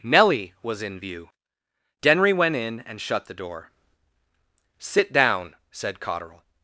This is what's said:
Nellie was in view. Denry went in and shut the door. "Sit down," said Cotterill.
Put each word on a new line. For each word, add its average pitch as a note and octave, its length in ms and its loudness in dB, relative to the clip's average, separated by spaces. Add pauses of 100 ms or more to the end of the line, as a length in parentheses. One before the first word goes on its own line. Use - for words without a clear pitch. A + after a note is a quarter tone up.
Nellie C3+ 500 4 (100)
was A2 180 -4
in G2 180 -8
view. F2+ 320 -12 (720)
Denry F3+ 300 4
went E3 240 2
in A2+ 240 -4
and A2+ 200 -14
shut G#2+ 260 -4
the A2+ 80 -16
door. F2 380 -12 (1040)
"Sit - 340 0
down," G#2 440 2 (140)
said G2+ 300 -10
Cotterill. E2+ 420 -10 (220)